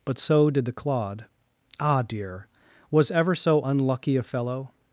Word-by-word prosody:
But 135 -3 -4
so 150 +1 +4
did 140 -3 0
the 125 - -5
clod 115 -7 -4 0.5
ah! 145 -3 +2
dear, 100 -5 -9 0.4
was 155 -1 +4
ever 170 +2 +2
so 155 -1 +3
unlucky 135 0 0
a 130 - +1
fellow? 125 +1 -6
135 Hz, 160 wpm, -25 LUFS, 120-150 Hz, 0.5 s, so